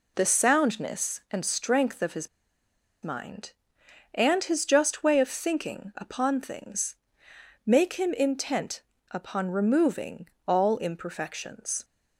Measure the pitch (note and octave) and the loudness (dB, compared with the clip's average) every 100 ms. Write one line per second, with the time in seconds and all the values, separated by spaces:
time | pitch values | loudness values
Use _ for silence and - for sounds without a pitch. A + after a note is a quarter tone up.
0 | _ - F#3+ - A#3 D4 C#4 G#3+ B2 - | _ 0 2 4 4 6 4 0 -6 -4
1 | - - _ F#3+ F3 - - B3+ C4 - | -6 -6 _ -6 -4 -4 0 2 2 -2
2 | E3+ - - _ _ _ _ _ _ _ | -6 -4 -10 _ _ _ _ _ _ _
3 | E3+ B2+ - - - _ _ _ _ - | -8 -8 -8 -14 -16 _ _ _ _ -20
4 | _ - A#3+ F4+ F4+ D#4 - C#4 D4+ - | _ 0 2 2 0 -2 4 4 4 0
5 | D4+ D4 C4 - E4+ D#4+ - - G3 - | 2 4 2 -2 -4 -2 -4 -10 -12 -14
6 | G3 - C4 C4+ - - - G3+ - - | -12 -2 0 0 -4 -14 -10 -6 -6 -8
7 | _ _ - - - _ - B3+ F4+ - | _ _ -20 -20 -20 _ 4 4 4 0
8 | F#4 - C#4 C4+ - B3 - - _ _ | -2 2 0 0 -2 -2 -4 -14 _ _
9 | _ F3+ - G3 F#3 F#3+ G#3 D4 D#4+ - | _ -10 -4 -4 0 2 4 6 4 2
10 | - - F3+ _ - F3+ G3+ A3 E3+ E3+ | -8 -12 -18 _ 0 4 4 2 -2 -6
11 | E3+ - D3+ - - - - - - _ | -8 -6 -8 -8 -12 -12 -8 -8 -8 _
12 | _ | _